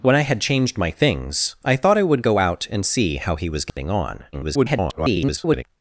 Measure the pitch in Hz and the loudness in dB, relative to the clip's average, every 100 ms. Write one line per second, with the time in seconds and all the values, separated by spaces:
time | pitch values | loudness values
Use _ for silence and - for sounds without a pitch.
0 | 127 143 139 113 - 135 127 - 87 - | 4 2 2 -2 0 0 0 0 -4 2
1 | 147 76 65 71 - - 131 135 185 208 | 0 0 -6 -6 -6 -4 -2 2 4 4
2 | 190 139 117 104 90 85 - 104 95 - | 4 2 4 2 2 -2 -6 -4 -2 0
3 | 95 71 - 80 85 76 - - 71 101 | 0 -2 -4 -4 -4 -4 -8 -8 -4 -4
4 | 73 50 - - 76 139 131 151 - - | -4 -10 -12 -8 -2 0 2 2 -2 -2
5 | - 90 135 139 165 127 - _ | -2 0 -2 -2 -2 -2 -4 _